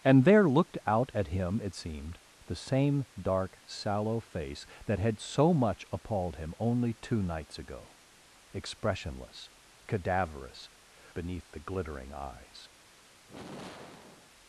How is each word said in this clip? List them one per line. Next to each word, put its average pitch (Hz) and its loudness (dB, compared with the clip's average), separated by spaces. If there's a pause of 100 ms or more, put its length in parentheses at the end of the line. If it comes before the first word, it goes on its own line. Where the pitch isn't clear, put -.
And 135 10
there 196 10
looked 143 2 (100)
out 113 2
at 104 0
him, 92 0
it 98 -4
seemed, 78 -8 (300)
the 92 -4
same 139 0 (160)
dark 95 0
sallow 107 -2
face 73 -8 (200)
that 101 0
had 107 0
so 160 2
much 120 2
appalled 90 -4
him 82 -8
only 120 0
two 113 -2
nights 82 -6
ago, - -14 (540)
expressionless, - -6 (380)
cadaverous, 87 -2 (380)
beneath 87 -8
the 78 -12
glittering 73 -8
eyes. 69 -14 (1800)